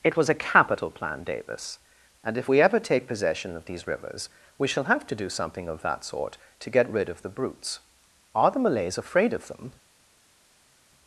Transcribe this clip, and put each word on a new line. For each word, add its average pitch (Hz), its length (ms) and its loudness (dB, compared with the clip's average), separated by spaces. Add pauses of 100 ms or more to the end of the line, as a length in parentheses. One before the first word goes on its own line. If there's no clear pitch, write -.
"It 165 140 4
was 156 120 2
a 151 60 4
capital 131 540 4
plan, 76 340 -8
Davis, 60 540 -8 (460)
and 110 120 -4
if 123 140 -4
we 135 140 6
ever 196 180 6
take 131 280 0
possession 95 500 -4
of - 80 -14
these 87 240 -8
rivers, - 420 -8 (280)
we 139 100 0
shall 139 160 -2
have 254 240 0
to 131 80 -4
do 104 120 -4
something 87 400 -6
of 78 140 -8
that 78 220 -4
sort - 340 -8 (220)
to - 100 -10
get 120 220 4
rid 98 160 0
of 87 140 -10
the 98 80 -8
brutes. - 500 -8 (540)
Are 139 180 6
the 277 80 -2
Malays 107 380 0
afraid 190 340 0
of - 160 -6
them?" - 240 -14 (1400)